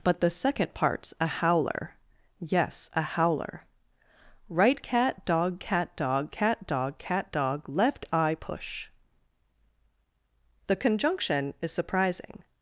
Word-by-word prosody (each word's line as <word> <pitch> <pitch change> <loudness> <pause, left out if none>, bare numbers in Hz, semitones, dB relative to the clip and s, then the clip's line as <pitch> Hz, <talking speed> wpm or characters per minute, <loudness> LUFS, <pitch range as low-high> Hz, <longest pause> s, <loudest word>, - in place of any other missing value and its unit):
But 180 -2 +3
the 175 - +4
second 265 +12 0
part's - - 0
a 165 - +3
howler; 165 -2 +1 0.4
yes, 175 0 0
a 160 - +1
howler! 165 0 -1 0.8
'Right 215 +11 +4
cat 240 -5 +1
dog 175 +1 +1
cat 175 -5 -1
dog 135 +3 -1
cat 215 -1 0
dog 135 -1 -2
cat 185 +2 -3
dog 145 0 -1
left 205 - +1
eye 160 -1 +3
push!' - - -9 1.8
The 195 - +3
conjunction 215 - +1
is 165 -1 -2
surprising. 185 +1 -1
175 Hz, 120 wpm, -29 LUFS, 155-195 Hz, 1.8 s, the